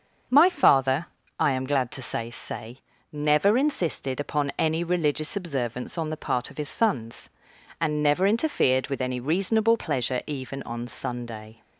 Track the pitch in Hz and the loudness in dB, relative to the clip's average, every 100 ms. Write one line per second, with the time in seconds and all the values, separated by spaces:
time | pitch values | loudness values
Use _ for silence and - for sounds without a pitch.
0 | _ _ _ 254 359 - 175 139 131 143 | _ _ _ 6 6 6 6 6 4 -2
1 | 170 _ _ - 156 131 131 139 123 - | -2 _ _ -2 0 0 0 0 0 -4
2 | - 127 117 - - 113 113 127 _ _ | -4 -4 -4 -6 -4 -6 -8 -14 _ _
3 | _ 147 151 147 202 233 294 - 165 - | _ -4 2 4 4 4 2 2 0 -2
4 | 135 127 143 151 143 - 160 160 170 175 | -4 -4 -2 -2 -2 0 0 0 0 2
5 | 151 143 151 196 175 139 120 123 123 - | 0 0 -2 -4 -2 -2 -2 -4 -6 -4
6 | 156 156 - 127 - 139 147 - 220 135 | -4 -4 -2 -2 -2 -6 -4 2 0 0
7 | 113 - - _ _ - - - 160 151 | -6 -8 -8 _ _ -20 -20 -4 -2 2
8 | 147 147 196 233 311 - 135 131 - 135 | 2 4 2 2 0 2 2 2 -2 -2
9 | 127 127 127 180 196 220 214 233 - 135 | -2 -2 0 0 2 2 2 0 0 -2
10 | - 127 - 143 127 139 - 120 120 - | 0 -4 -4 -6 -4 -8 -6 -6 -4 -4
11 | 131 123 117 110 107 110 _ | -4 -4 -6 -8 -12 -18 _